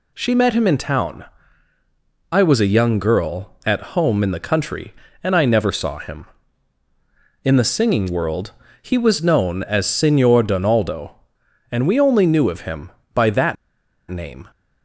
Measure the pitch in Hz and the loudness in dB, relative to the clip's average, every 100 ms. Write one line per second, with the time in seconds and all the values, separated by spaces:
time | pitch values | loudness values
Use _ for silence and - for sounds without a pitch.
0 | _ - - 247 247 226 214 139 - 135 | _ -8 -2 2 2 2 2 0 0 -2
1 | 82 - - _ _ _ _ _ _ _ | -2 -8 -20 _ _ _ _ _ _ _
2 | _ _ _ 180 180 123 101 107 117 107 | _ _ _ 2 4 4 4 2 2 0
3 | 104 110 82 87 98 - 110 101 - - | 2 0 0 -8 -12 -6 -4 -4 -4 -2
4 | 156 101 101 87 - 160 - 82 - - | 0 0 -2 -4 -2 -2 -2 -10 -12 -20
5 | - _ 185 185 135 110 101 - 78 73 | -20 _ -2 0 2 2 2 -4 -6 -8
6 | - 78 - _ _ _ _ _ _ _ | -12 -14 -16 _ _ _ _ _ _ _
7 | _ _ _ _ 135 135 113 - 233 139 | _ _ _ _ 2 2 2 0 0 0
8 | 92 87 82 80 104 _ _ _ - 254 | -2 -4 -4 -6 -8 _ _ _ -4 0
9 | 233 208 170 151 92 90 - 104 - - | 2 2 2 2 0 -4 -4 -2 -2 0
10 | 156 147 123 120 107 95 98 113 90 80 | 2 4 4 4 2 0 0 0 -2 -8
11 | - _ _ _ _ _ _ 120 135 254 | -12 _ _ _ _ _ _ -2 0 2
12 | 277 233 175 156 117 82 - 78 73 _ | 2 4 4 4 0 -2 -10 -10 -12 _
13 | _ - 113 104 160 - _ _ _ _ | _ 0 2 2 -2 -4 _ _ _ _
14 | - 90 78 64 - _ _ _ | -12 -10 -10 -14 -20 _ _ _